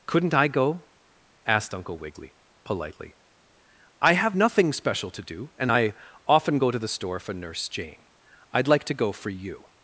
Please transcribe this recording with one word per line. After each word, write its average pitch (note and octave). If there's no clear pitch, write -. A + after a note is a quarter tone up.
"Couldn't E3
I C#3+
go?" C#3+
asked A2
Uncle F2+
Wiggily, -
politely. D#2+
"I E3
have F#3+
nothing F#3
special G2+
to -
do, F#2+
and B2+
I A#2
often D3+
go B2+
to A#2+
the A2
store F2+
for -
Nurse F2
Jane. -
I'd B2+
like D3
to -
go A#2
for -
you." F#2